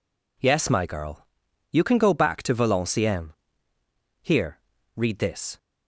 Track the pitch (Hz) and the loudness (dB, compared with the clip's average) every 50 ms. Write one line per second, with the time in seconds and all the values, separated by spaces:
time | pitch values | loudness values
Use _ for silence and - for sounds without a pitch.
0 | _ _ _ _ _ _ _ _ - 127 143 156 - - 131 95 87 - - 76 | _ _ _ _ _ _ _ _ 2 2 2 2 0 0 0 0 0 -4 -6 -8
1 | 76 76 76 - _ _ _ _ _ _ _ _ _ _ - 147 175 - 247 233 | -8 -8 -10 -12 _ _ _ _ _ _ _ _ _ _ 0 0 2 4 2 4
2 | 233 208 170 - 160 85 82 - - - 123 110 120 110 101 90 90 - - 117 | 4 4 4 4 0 0 0 -4 -2 -2 0 2 2 2 2 0 0 -2 -2 0
3 | 107 110 101 87 82 78 - _ _ _ _ _ _ _ _ _ _ _ _ _ | 0 0 0 -4 -6 -10 -18 _ _ _ _ _ _ _ _ _ _ _ _ _
4 | _ _ _ _ _ - 170 120 90 76 - _ _ _ _ _ _ _ _ 113 | _ _ _ _ _ 0 0 2 0 -2 -8 _ _ _ _ _ _ _ _ -4
5 | 113 117 104 - 110 92 - - - - - _ _ _ _ _ _ | -4 -4 -2 -2 -4 -4 -4 -8 -12 -14 -14 _ _ _ _ _ _